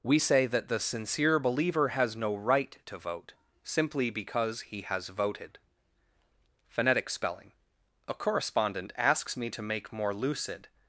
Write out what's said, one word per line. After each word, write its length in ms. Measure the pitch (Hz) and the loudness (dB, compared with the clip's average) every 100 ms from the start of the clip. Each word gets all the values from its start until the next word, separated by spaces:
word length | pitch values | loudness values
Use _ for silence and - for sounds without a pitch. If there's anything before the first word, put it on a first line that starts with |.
We 140 | 117 151 | 4 4
say 300 | - 139 131 | 6 4 4
that 220 | 117 - | 0 0
the 120 | 110 | -2
sincere 580 | - 117 110 - 151 156 | 0 -4 -4 0 2 4
believer 500 | 127 127 175 160 139 | 2 2 2 2 2
has 260 | 131 120 110 | 2 0 0
no 180 | 110 | -2
right 420 | 101 107 135 139 - - | 0 2 2 2 -12 -14
to 120 | 95 | -8
vote, 360 | 87 85 - - _ _ | -6 -8 -10 -20 _ _
simply 460 | - - 156 143 123 | -4 0 0 0 -2
because 520 | 113 104 120 113 113 | -2 -4 -2 -2 -4
he 200 | - 104 | -10 -10
has 260 | 95 95 90 | -4 -4 -4
voted. 500 | 95 104 101 87 - _ _ _ _ _ _ _ _ _ _ _ | -2 -2 -2 -14 -18 _ _ _ _ _ _ _ _ _ _ _
PHONETIC 400 | - 123 120 - | 0 2 2 -2
SPELLING 420 | - 90 90 98 _ _ _ _ _ - | -4 -4 -6 -16 _ _ _ _ _ -10
A 60 | |
correspondent 800 | - 214 214 - - 107 95 95 - | -2 0 0 0 2 2 0 -6 0
asks 400 | 123 151 - 123 | 2 2 -2 -6
me 140 | 117 | -6
to 120 | 113 | -4
make 300 | 107 110 - | -4 -4 -4
more 220 | 110 104 | -2 -2
lucid 560 | 101 131 147 - 92 - _ | 0 -2 -2 -6 -10 -14 _